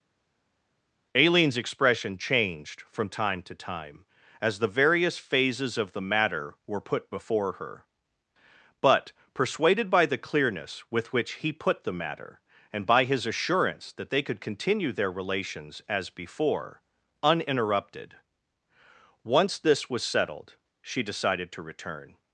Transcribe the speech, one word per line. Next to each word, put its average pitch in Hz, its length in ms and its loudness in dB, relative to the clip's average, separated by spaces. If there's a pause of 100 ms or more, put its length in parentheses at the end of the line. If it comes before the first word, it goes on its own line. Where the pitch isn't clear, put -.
(1160)
Aileen's 160 400 4
expression 113 600 0
changed 92 760 -2
from 107 180 -4
time 98 320 -4
to 90 140 -16
time 82 480 -10 (360)
as 107 200 -2
the 113 80 2
various 160 500 2
phases 131 580 -2
of 107 160 -4
the 101 100 -6
matter 95 520 0 (140)
were 101 120 -4
put - 300 -4
before 98 440 -2
her; - 300 -14 (960)
but, 127 320 4 (220)
persuaded 185 560 2
by 180 160 6
the 131 140 -2
clearness 110 720 -2
with 113 200 -2
which - 300 -2
he 156 100 -2
put - 300 -2
the 104 100 -6
matter, 80 480 -8 (320)
and 104 140 -6
by 123 200 6
his 123 200 0
assurance 117 640 -2
that - 200 -10
they 139 100 2
could 123 180 -6
continue 165 520 -2
their 98 180 0
relations 92 760 -6
as 98 220 -2
before 87 720 -4 (440)
uninterrupted, 123 960 0 (1040)
once 160 340 2
this 151 320 4
was 117 140 -2
settled, 80 500 -2 (260)
she - 220 -6
decided 95 480 -2
to 87 140 -12
return. 78 520 -12 (180)